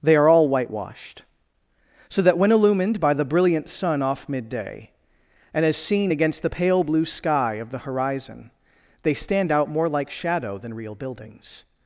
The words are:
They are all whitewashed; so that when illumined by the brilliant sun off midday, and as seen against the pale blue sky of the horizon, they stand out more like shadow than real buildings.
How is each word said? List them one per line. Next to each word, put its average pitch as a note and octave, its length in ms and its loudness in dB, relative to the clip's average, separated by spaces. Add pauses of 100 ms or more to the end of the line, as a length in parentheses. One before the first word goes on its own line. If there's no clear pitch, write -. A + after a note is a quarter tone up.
They D#3 120 6
are D3 140 6
all E3 180 6
whitewashed; A2+ 760 -4 (840)
so - 120 -2
that E3+ 160 6
when G3 140 4
illumined G#3 480 4
by D3 140 2
the C#3+ 120 0
brilliant E3 440 2
sun D#3+ 320 -2
off C#3 280 -4
midday, A2 640 -8 (640)
and D#3+ 120 0
as D#3 120 0
seen G3+ 360 0
against D#3 320 0
the D#3+ 80 -2
pale F#3 340 0
blue D#3 220 0
sky C#3 500 -2
of A2+ 160 -8
the B2+ 80 -8
horizon, C3 720 -6 (520)
they D3+ 120 0
stand F#3+ 380 -2
out D3 160 2
more D#3 200 -2
like C#3+ 220 -4
shadow C3 480 -6
than A2+ 160 -12
real G#2+ 200 -12
buildings. A#2 680 -14 (200)